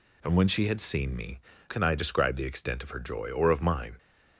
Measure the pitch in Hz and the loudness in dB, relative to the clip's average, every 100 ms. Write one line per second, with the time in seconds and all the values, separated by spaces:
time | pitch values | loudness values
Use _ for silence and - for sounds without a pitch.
0 | _ _ 78 90 95 - 104 110 - 69 | _ _ 2 4 4 2 0 0 0 0
1 | 67 62 55 62 - - _ - 82 78 | -4 -6 -8 -12 -18 -20 _ 0 0 2
2 | 78 - 65 65 65 - - 62 - 64 | 0 2 0 0 -6 -6 -6 -6 -8 -10
3 | 62 55 57 65 82 78 85 73 58 60 | -8 -8 -6 2 4 4 2 0 -6 -14
4 | _ _ _ | _ _ _